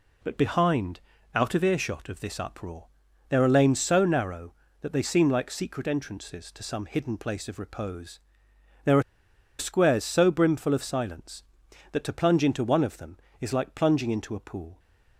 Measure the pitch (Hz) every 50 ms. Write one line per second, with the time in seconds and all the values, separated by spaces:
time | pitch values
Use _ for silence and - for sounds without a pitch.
0 | _ _ _ _ _ - - - 147 - - 175 175 175 165 127 98 90 87 -
1 | _ _ _ _ _ _ - 113 123 - - 165 170 190 185 151 - - 95 -
2 | - - 95 - - 101 - - 92 - - - - 87 82 82 - _ _ _
3 | _ _ _ _ _ _ 139 131 131 131 131 139 139 135 131 - - - 175 185
4 | 196 180 160 135 104 92 90 85 85 85 _ _ _ _ _ _ - 143 - 139
5 | 120 - - 175 165 143 131 123 - - - - 185 - - 147 - 151 147 147
6 | - - 104 95 - - - 85 - - _ - - - - 107 101 - - 151
7 | 143 127 113 101 - 120 104 98 - - 98 - 98 _ - - 107 98 90 87
8 | 87 - - - _ _ _ _ _ _ _ _ _ _ _ _ _ 147 139 143
9 | 135 _ _ _ _ _ _ _ _ _ _ - - - - 185 180 156 127 110
10 | - - - - 175 185 156 165 165 160 156 135 - 151 143 131 - - - 131
11 | 120 98 85 92 - - - - _ _ _ _ _ _ - - - - - 147
12 | - - - - - 170 175 156 147 147 131 - 123 107 135 165 147 - - -
13 | 82 80 98 - _ _ _ _ 131 110 131 127 135 - _ - 165 156 156 135
14 | 123 117 113 107 - - 113 98 _ - - 98 82 82 90 _ _ _ _ _
15 | _ _ _